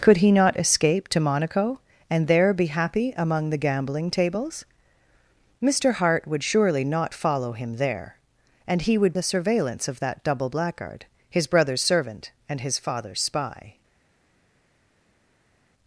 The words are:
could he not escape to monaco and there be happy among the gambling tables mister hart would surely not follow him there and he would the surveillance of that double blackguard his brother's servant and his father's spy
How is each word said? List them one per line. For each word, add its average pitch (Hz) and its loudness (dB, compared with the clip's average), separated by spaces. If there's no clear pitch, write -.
could 208 8
he 202 6
not 190 4
escape 165 0
to 175 0
monaco 160 0
and 160 0
there 180 4
be 175 2
happy 170 -2
among 160 -2
the 151 -2
gambling 139 -2
tables 190 -2
mister 269 2
hart 170 2
would 151 -4
surely 185 2
not 151 -2
follow 135 -2
him 117 -8
there 117 -4
and 175 0
he 220 2
would 196 4
the 180 -2
surveillance 185 -2
of 127 -8
that 131 -6
double 131 -2
blackguard 147 -8
his 170 0
brother's 139 2
servant 131 -2
and 139 -6
his 131 -4
father's 113 -8
spy - -6